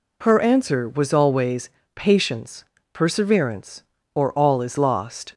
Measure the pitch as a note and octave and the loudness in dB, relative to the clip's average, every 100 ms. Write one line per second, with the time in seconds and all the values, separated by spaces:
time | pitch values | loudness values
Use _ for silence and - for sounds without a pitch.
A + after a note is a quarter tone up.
0 | _ _ A3+ A3 A#3 C4 - C3+ A#2+ C#3 | _ _ 2 2 4 2 0 -4 -2 -4
1 | C#3 D#3 C#3+ C3 B2 B2 - _ _ - | 0 2 2 2 -2 -4 -8 _ _ -4
2 | G3+ G3+ - A#2+ - - _ _ _ - | 2 4 2 -6 -10 -20 _ _ _ -4
3 | E3 - G3+ G#3 C3 G2+ - - _ _ | -2 0 0 0 0 -4 -12 -20 _ _
4 | _ D3 C#3 C#3+ D3 C3 B2 - C#3 A2 | _ -2 -2 2 2 2 -2 -2 0 0
5 | A2+ - - | -4 -14 -16